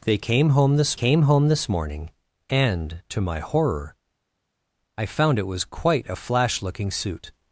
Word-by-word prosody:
They 110 -1 +2
came 120 +9 +2
home 140 0 +4
this 150 -1 +2
came 140 +7 +3
home 145 0 +5
this 155 -1 +1
morning, 80 -1 -5 0.4
and, 90 - -1
to - - -4
my 85 -5 -3
horror, 80 - -2 1.0
I 110 - -3
found 150 +5 +1
it 100 - -2
was 95 -1 -3
quite 160 - -1
a 90 - -5
flash 125 0 -1
looking 95 +2 -5
suit. - - -6
115 Hz, 170 wpm, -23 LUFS, 90-145 Hz, 1.0 s, home